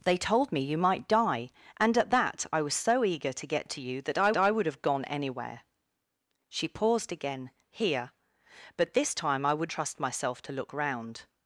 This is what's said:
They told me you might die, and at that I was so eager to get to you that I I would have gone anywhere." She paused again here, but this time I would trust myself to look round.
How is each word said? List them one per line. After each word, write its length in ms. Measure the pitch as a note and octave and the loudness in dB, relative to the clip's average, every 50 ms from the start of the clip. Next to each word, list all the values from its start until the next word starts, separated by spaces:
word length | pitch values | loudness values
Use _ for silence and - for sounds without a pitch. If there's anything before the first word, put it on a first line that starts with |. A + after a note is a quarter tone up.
| _ | _
They 140 | F3 F3+ | 2 2
told 340 | F3 - - G#3+ A#3+ C#4 - | 2 2 2 2 2 2 2
me 100 | E3+ C#3+ | 0 -2
you 160 | C3+ C#3 D3+ | 0 0 0
might 300 | D#3+ F#3 F3+ F#3+ - - | 2 2 2 2 0 0
die, 420 | - G#3+ A3 A#3 F#3+ C3+ A#2 A#2 B2+ _ - - - - | 2 2 2 4 2 0 -2 -6 -10 _ -20 -20 -20 -2
and 200 | - G#3+ A3+ A3+ | 2 2 4 4
at 120 | A#3+ G#3+ - | 4 4 4
that 360 | B3 B3+ G#3 - - - - - | 2 2 2 0 -2 -6 -6 -2
I 100 | - D#3+ | -2 -2
was 120 | D3+ C#3+ - | 0 0 -2
so 320 | - - A3+ A#3 C4 A#3+ | 0 2 2 2 4 2
eager 260 | G3 E3+ D3 - C3+ B2+ | 0 0 -2 -4 -4 -4
to 140 | - - | -6 -6
get 220 | C3 D3+ D3 - - | -2 -2 -4 -2 -6
to 120 | - D3+ | -10 -8
you 200 | B2+ B2 B2+ C3+ | -6 -6 -6 -6
that 160 | C#3 - - | -4 -4 0
I 140 | F3 G3 G#3 A3+ | 2 2 4 4
I 140 | F3+ F#3+ G3+ | 4 4 4
would 160 | A3 A3 G3 | 2 2 0
have 160 | D#3+ C#3 _ | -2 -2 _
gone 220 | - - C#3 C3+ C3 | 0 0 0 0 -2
anywhere." 560 | - D3 C#3+ C#3+ C3+ B2 B2+ A#2 A#2+ A#2 A2+ _ _ _ _ _ _ _ _ _ _ _ _ _ _ _ _ _ | -4 -4 -4 -4 -4 -4 -6 -8 -10 -12 -14 _ _ _ _ _ _ _ _ _ _ _ _ _ _ _ _ _
She 200 | _ - - - | _ -6 -6 -6
paused 440 | D#3 _ - G#3 A3 A#3 A3 - - | -6 _ 0 2 2 2 2 0 -6
again 400 | F3+ D#3 - C#3 C#3 C3 B2+ B2+ _ _ _ _ | -8 -6 -6 -6 -6 -6 -10 -12 _ _ _ _
here, 420 | _ - A3+ F#3 D3 B2+ A#2+ A#2+ _ _ _ _ _ _ _ _ - - - - _ | _ -2 0 0 0 0 -4 -8 _ _ _ _ _ _ _ _ -20 -20 -20 -16 _
but 180 | - E3+ - - | -2 -2 2 2
this 200 | C4+ D4 - - | 2 2 2 -2
time 320 | - - D3+ C#3 C3+ C#3+ | -2 0 0 0 2 2
I 80 | C#3+ D3 | 0 2
would 180 | D3+ E3 | 0 -2
trust 320 | D#3 - - D3+ - - - | -4 -4 -4 -4 -6 -4 -4
myself 420 | D3 B2+ - - - B2+ B2 - - | -4 -4 -4 -2 -4 -4 -4 -4 -10
to 100 | - C#3 | -8 -6
look 180 | C3+ A#2+ - | -6 -6 -6
round. 540 | - D3 D3 C#3+ C3 A#2 A2+ A2+ A2+ - - _ _ _ _ | -4 -2 -2 -2 -2 -4 -6 -10 -12 -14 -18 _ _ _ _